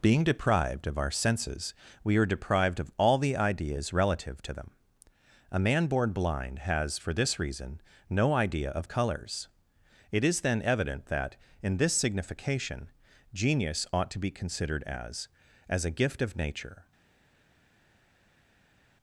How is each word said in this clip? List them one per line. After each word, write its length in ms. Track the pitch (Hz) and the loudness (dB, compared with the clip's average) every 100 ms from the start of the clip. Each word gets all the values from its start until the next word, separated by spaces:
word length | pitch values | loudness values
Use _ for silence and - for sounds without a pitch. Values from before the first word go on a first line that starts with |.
Being 220 | 110 135 | 6 6
deprived 640 | 165 135 - 101 67 67 - | 4 2 2 4 2 -2 -4
of 100 | 73 | -2
our 140 | 69 | -2
senses, 640 | - 113 113 - 67 - - - - | 0 0 0 -4 -8 -10 -12 -20 -6
we 140 | 107 107 | 2 4
are 80 | |
deprived 540 | 104 95 - 95 92 90 | 4 0 2 2 2 0
of 120 | 76 - | -6 2
all 220 | 107 131 | 4 4
the 180 | 139 131 | 2 0
ideas 560 | 104 87 76 71 71 | 0 0 -2 -4 0
relative 480 | 87 98 90 78 65 | 2 2 2 -4 -10
to 100 | - | -10
them: 180 | - - _ _ _ - _ _ _ _ | -10 -12 _ _ _ -20 _ _ _ _
a 80 | 95 | 2
man 260 | 98 147 | 4 4
born 260 | 165 131 120 | 2 2 2
blind 540 | 92 90 73 65 67 | 2 0 0 -4 -6
has 320 | 82 80 76 - | -2 0 0 -4
for 160 | - | -4
this 240 | 78 135 - | 0 0 -2
reason 420 | 73 67 65 76 - - _ | -4 -6 -10 -12 -16 -20 _
no 240 | 92 123 | 2 4
idea 380 | 139 104 80 69 | 4 0 0 -2
of 180 | 78 87 | -4 -4
colors; 640 | - 120 78 57 - - _ _ _ _ - _ | -2 -2 -2 -8 -12 -12 _ _ _ _ -20 _
it 140 | 107 | 0
is 160 | 143 - | 2 2
then 220 | 135 110 | 0 0
evident 460 | 104 123 73 69 - | 0 0 0 -4 -4
that, 280 | 73 67 - - - | -4 -4 -10 -20 -6
in 140 | 98 92 | -2 2
this 160 | 160 | 2
signification, 960 | - 127 98 - - - 135 - 65 76 _ _ - _ | 2 0 -2 -6 -6 -4 -4 -4 -8 -12 _ _ -20 _
genius 520 | 90 120 151 82 76 - | 0 2 2 0 -2 0
ought 180 | 90 92 | 0 0
to 60 | 98 | -2
be 120 | 95 | -4
considered 540 | - 90 - 80 76 | -4 -6 -4 -2 -2
as 440 | - 64 58 - - _ _ _ - | -4 -8 -8 -10 -12 _ _ _ -2
as 160 | 90 | 0
a 140 | 85 80 | 0 0
gift 240 | 131 - | 0 0
of 120 | 117 | -4
nature. 520 | 85 76 - - - - _ _ _ _ _ _ _ _ _ _ _ _ _ _ _ _ _ _ _ _ _ | -2 -4 -4 -12 -18 -20 _ _ _ _ _ _ _ _ _ _ _ _ _ _ _ _ _ _ _ _ _